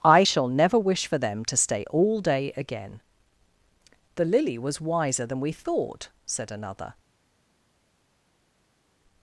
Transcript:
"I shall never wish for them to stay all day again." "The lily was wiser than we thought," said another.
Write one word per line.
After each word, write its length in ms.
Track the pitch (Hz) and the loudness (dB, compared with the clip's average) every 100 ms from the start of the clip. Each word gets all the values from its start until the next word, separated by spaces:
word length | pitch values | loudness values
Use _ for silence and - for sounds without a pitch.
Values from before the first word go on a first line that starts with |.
"I 200 | 160 165 | 8 8
shall 260 | 196 - 127 | 6 2 0
never 300 | 131 175 233 | 2 4 4
wish 300 | 190 180 - | 2 -2 -2
for 100 | 151 | -2
them 260 | 117 104 113 | -2 -4 -2
to 100 | 127 | -2
stay 280 | - 104 - | 0 -2 -2
all 320 | 156 202 220 | 2 2 2
day 320 | 175 135 139 - | 0 0 -2 -8
again." 440 | 139 110 101 107 _ _ _ _ _ _ _ _ _ _ _ - | -8 -10 -12 -18 _ _ _ _ _ _ _ _ _ _ _ -2
"The 80 | 170 | 2
lily 320 | 240 294 117 | 2 0 -4
was 220 | 135 143 | -6 -6
wiser 460 | 160 170 147 123 120 | -4 -2 0 -2 -4
than 140 | 131 | -4
we 120 | 147 | -6
thought," 560 | - - 330 135 - - _ - | -6 -4 -4 -4 -8 -18 _ -10
said 260 | - 117 | -10 -10
another. 420 | 104 101 98 - - _ _ _ _ _ _ _ _ _ _ _ _ _ _ _ _ _ _ _ _ _ _ | -10 -12 -10 -14 -16 _ _ _ _ _ _ _ _ _ _ _ _ _ _ _ _ _ _ _ _ _ _